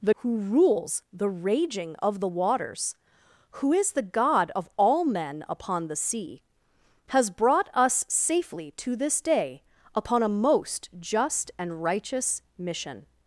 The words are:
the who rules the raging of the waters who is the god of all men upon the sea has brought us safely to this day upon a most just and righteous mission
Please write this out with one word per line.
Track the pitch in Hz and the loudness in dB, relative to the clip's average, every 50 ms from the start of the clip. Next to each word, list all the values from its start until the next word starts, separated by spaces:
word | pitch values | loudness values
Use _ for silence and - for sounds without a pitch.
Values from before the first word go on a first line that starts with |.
the | 208 202 214 | 4 2 2
who | - - 240 233 | 2 0 -2 -2
rules | 220 202 196 214 285 370 330 - 170 165 151 - - _ _ | -2 -2 2 4 6 6 6 4 2 0 -6 -8 -8 _ _
the | - 180 202 202 | -6 -4 -4 -4
raging | 190 170 170 196 214 285 339 330 226 202 170 165 160 - | -2 -2 0 0 2 2 0 -2 -2 -8 -8 -8 -6 -2
of | - 208 208 196 | -2 -2 0 0
the | 196 | -4
waters | 185 175 175 180 202 254 254 143 - - - - - - _ _ _ _ _ _ _ _ _ _ _ | -2 0 0 0 2 0 0 -2 -8 -8 -8 -8 -8 -8 _ _ _ _ _ _ _ _ _ _ _
who | - - - 277 | -8 -2 0 2
is | 320 381 403 - | 2 2 2 0
the | - 285 | -2 -2
god | 220 185 - 220 240 285 311 208 175 160 - | -4 -2 -2 0 2 2 4 2 0 0 -2
of | 190 170 - _ | -8 -8 -6 _
all | - 196 214 277 339 359 | 2 4 4 4 4 2
men | 294 214 175 156 143 147 151 - - | 0 0 -2 -4 -6 -8 -10 -8 -8
upon | 170 _ - - 185 170 165 | -10 _ -4 -4 -4 -4 -2
the | 156 170 | -4 -6
sea | - - - - 233 185 - 123 - _ _ _ _ _ _ _ _ _ _ _ _ _ - | -6 -4 -4 -4 -6 -8 -10 -12 -18 _ _ _ _ _ _ _ _ _ _ _ _ _ 2
has | - 269 247 202 | 2 2 2 2
brought | 175 - 220 247 285 359 403 - - | 0 2 4 4 4 4 2 0 2
us | - 254 254 - - - _ | 4 4 4 4 -2 -2 _
safely | - - - - 320 349 349 - - 170 160 147 _ - | -2 -2 0 2 0 0 0 -2 -10 -12 -12 -12 _ -8
to | - 254 247 | -6 -6 -2
this | 220 269 302 - - | -2 0 0 0 -2
day | _ 320 320 233 160 131 127 - _ _ _ _ _ - _ | _ 2 2 2 2 -2 -8 -16 _ _ _ _ _ -4 _
upon | 214 - - 233 240 | -4 0 2 2 2
a | 226 214 | 4 2
most | 208 208 220 285 311 196 - - - - - - - 180 | 2 2 4 4 4 4 2 -2 -10 -10 -12 -14 -18 -14
just | 170 - 214 214 240 311 - - - - - - | -6 -2 0 0 2 0 -2 -4 -6 -6 -8 -8
and | 175 175 170 160 | -6 -6 -6 -2
righteous | 165 165 185 208 - - 269 254 254 - - - _ _ _ | -2 0 0 0 -2 -4 -4 -4 -2 -2 -4 -6 _ _ _
mission | - 180 175 165 - - 151 127 101 - _ _ _ _ | -8 -8 -6 -6 -6 -8 -10 -12 -14 -16 _ _ _ _